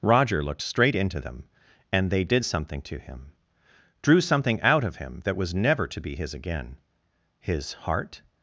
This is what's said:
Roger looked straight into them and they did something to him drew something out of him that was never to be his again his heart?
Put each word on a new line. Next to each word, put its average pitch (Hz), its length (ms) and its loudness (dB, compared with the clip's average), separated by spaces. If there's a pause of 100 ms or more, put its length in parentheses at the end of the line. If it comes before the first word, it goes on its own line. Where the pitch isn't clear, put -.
Roger 110 420 4
looked 71 180 -6
straight 127 340 2
into 92 240 0
them 62 240 -10 (480)
and 95 180 2
they 95 140 2
did 120 220 2
something 73 380 -4
to - 160 -10
him 67 320 -16 (720)
drew 165 200 8
something 135 400 0
out 139 240 4
of 85 120 -4
him 65 280 -10
that 95 120 0
was 90 160 -2
never 104 340 2
to - 140 -8
be 73 140 -8
his 76 180 -6
again 69 440 -6 (640)
his 78 340 -4
heart? - 480 -6 (220)